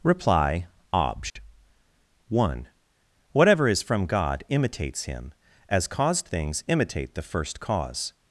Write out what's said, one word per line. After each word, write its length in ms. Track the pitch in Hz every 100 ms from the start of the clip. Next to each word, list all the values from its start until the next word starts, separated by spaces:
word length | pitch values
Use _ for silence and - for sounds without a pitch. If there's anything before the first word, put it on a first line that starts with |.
Reply 600 | 165 180 - 85 71 82 87 _ _
Obj. 380 | 92 69 55 - - - - _ _ _ _ _ _ _
One: 400 | 110 101 62 64 _ _ _ _ _ _
Whatever 340 | 131 185 180 131
is 160 | 98
from 240 | - 110 92
God 360 | 104 76 69 -
imitates 540 | 139 165 - 71 -
Him, 280 | - 62 69 - _ _ _
as 160 | 98
caused 400 | - - 147 180
things 380 | - 87 76 76 -
imitate 460 | 160 123 82 65
the 80 | -
first 380 | - 87 78 -
cause. 520 | - 101 65 - - _ _